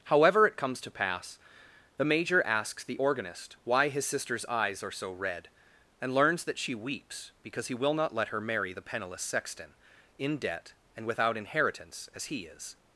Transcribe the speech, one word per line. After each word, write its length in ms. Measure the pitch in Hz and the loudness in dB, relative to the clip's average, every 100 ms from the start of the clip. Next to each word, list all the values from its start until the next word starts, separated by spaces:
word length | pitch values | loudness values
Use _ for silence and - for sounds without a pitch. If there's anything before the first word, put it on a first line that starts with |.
However 400 | - 151 160 202 | 6 8 8 8
it 120 | 214 - | 4 4
comes 240 | 135 123 | -4 -4
to 100 | 117 | -8
pass, 480 | - 98 90 - - - - - - - - | -2 -2 -2 -6 -16 -20 -20 -20 -20 -18 -2
the 80 | |
major 400 | 147 156 170 180 | 2 2 4 2
asks 380 | - 110 107 - | 4 0 0 -10
the 140 | - | -8
organist 640 | 127 139 127 92 85 - - | 0 2 2 -4 -10 -16 -12
why 260 | - 123 147 | 2 4 4
his 180 | 139 135 | 0 -2
sister's 380 | 139 - 117 - | -4 -2 -4 -2
eyes 360 | 117 101 98 | 0 0 0
are 80 | 101 | -8
so 200 | - 98 | -6 -8
red, 380 | 90 95 87 - _ - - _ _ | -4 -4 -4 -12 _ -20 -20 _ _
and 140 | 127 | -2
learns 300 | 131 151 170 | 4 4 4
that 120 | - - | -4 -6
she 160 | - | -6
weeps 600 | 117 120 120 _ - - _ | -6 -6 -8 _ -14 -14 _
because 240 | 110 - 113 | -10 -8 -4
he 80 | |
will 180 | 123 139 | 0 2
not 220 | 156 156 | 2 0
let 140 | 110 107 | 0 -2
her 120 | 107 | -2
marry 320 | 110 110 92 | -2 -2 -2
the 100 | 92 | -6
penniless 420 | - 120 92 90 | -6 -6 -6 -8
sexton, 520 | - 120 - - 78 _ - - _ - | -2 -2 -4 -14 -14 _ -20 -20 _ -6
in 200 | 139 147 | -4 -2
debt 360 | 104 82 - - _ | -2 -4 -10 -20 _
and 100 | - | -8
without 320 | 113 113 117 110 | -6 0 0 0
inheritance 720 | 101 156 127 - 82 - - | -4 0 0 0 -14 -14 -14
as 100 | 95 | -12
he 200 | - 135 | -8 -8
is. 320 | 82 - - - _ | -8 -14 -16 -16 _